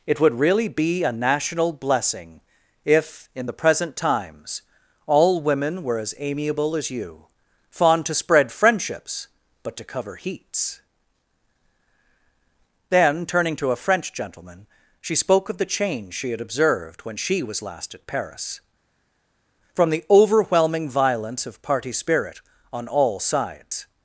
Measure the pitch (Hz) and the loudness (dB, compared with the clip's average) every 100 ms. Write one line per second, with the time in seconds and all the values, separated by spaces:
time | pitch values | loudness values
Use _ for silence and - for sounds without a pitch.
0 | - 135 156 120 151 202 220 147 160 180 | -2 2 2 4 2 2 0 -2 -2 0
1 | 151 113 123 143 - 170 170 147 135 123 | -2 0 0 0 -2 -2 -2 -2 0 0
2 | - 104 82 80 _ _ _ _ 151 156 | 0 -6 -12 -20 _ _ _ _ 2 2
3 | 156 - - 131 127 - 160 156 170 - | 2 -20 -16 -8 -8 0 2 2 -2 -4
4 | 160 120 87 76 76 - _ _ _ _ | 0 0 -4 -16 -16 -16 _ _ _ _
5 | - 147 175 180 147 139 143 185 139 113 | 2 4 4 4 0 0 -2 -4 -4 -4
6 | 107 - 143 143 147 147 151 160 139 123 | -4 -8 -6 -4 -4 -2 -2 -2 -4 -6
7 | 90 80 _ _ _ _ _ - 165 165 | -8 -12 _ _ _ _ _ 2 4 4
8 | 160 151 - 160 123 - 214 220 - 107 | 2 -4 4 4 4 4 4 4 -4 -10
9 | - - - _ _ _ 120 - 107 131 | -10 -14 -14 _ _ _ -10 -10 -10 -8
10 | 104 90 185 185 _ - - - _ _ | -8 -8 -8 -8 _ -8 -8 -10 _ _
11 | _ _ _ _ _ _ _ _ _ _ | _ _ _ _ _ _ _ _ _ _
12 | _ _ _ _ _ _ _ _ _ 180 | _ _ _ _ _ _ _ _ _ 4
13 | 156 156 175 180 170 156 139 120 - 185 | 4 2 -2 0 0 -2 -2 -2 0 -2
14 | - - 104 85 90 87 104 _ _ _ | -2 -10 -10 -12 -20 -20 -20 _ _ _
15 | - 160 - 190 190 175 196 - 202 131 | -6 -4 2 2 2 -6 -6 -2 -4 -4
16 | 95 - 131 113 117 131 160 110 82 87 | -10 -8 -6 -6 -6 0 2 2 -4 -12
17 | 113 107 - 190 117 104 101 82 - 98 | -12 -8 -4 -4 -4 -8 -8 -12 -14 -16
18 | - 135 90 - - - _ _ _ _ | -8 -6 -6 -10 -12 -12 _ _ _ _
19 | _ _ _ _ _ _ _ - 165 156 | _ _ _ _ _ _ _ 0 2 2
20 | - 202 208 220 196 175 160 160 151 127 | 6 6 8 4 4 2 2 0 -2 0
21 | 135 120 110 123 127 - - 135 127 113 | 2 0 -4 -8 -12 -12 -2 -2 -2 -6
22 | - 156 95 - _ _ _ 120 117 143 | 0 0 0 -12 _ _ _ -10 -4 2
23 | 127 95 - 147 107 76 _ - - _ | 2 0 -2 -2 -4 -10 _ -14 -14 _